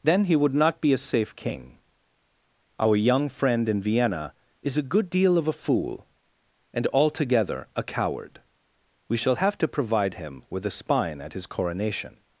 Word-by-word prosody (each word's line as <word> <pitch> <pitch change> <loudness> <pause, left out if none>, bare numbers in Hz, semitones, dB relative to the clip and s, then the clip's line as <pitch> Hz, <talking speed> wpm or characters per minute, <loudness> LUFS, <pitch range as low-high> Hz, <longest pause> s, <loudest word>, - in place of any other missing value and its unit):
"Then 180 +7 +4
he 175 -4 +3
would 145 -2 +3
not 155 +2 +3
be 150 -3 +4
a - - +3
safe 120 -5 0
king. 65 -1 -8 1.0
Our 110 -1 +4
young 125 +7 +3
friend 120 -4 +1
in 105 -2 +1
Vienna 105 -8 0 0.3
is 140 -2 -1
a 140 -3 -1
good 200 0 +2
deal 185 0 +4
of 160 -2 0
a 155 - +2
fool - - -2 0.7
and - - 0
altogether 135 -6 +2
a - - -2
coward. - - -4 0.7
We 115 - 0
shall 125 +3 +2
have 200 +6 +1
to 160 - +2
provide 110 - -1
him 75 -7 -11
with - - -6
a - - -1
spine 75 -3 -1
at - - -11
his - - -4
coronation." 95 +4 -4
125 Hz, 175 wpm, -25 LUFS, 105-150 Hz, 1.0 s, Then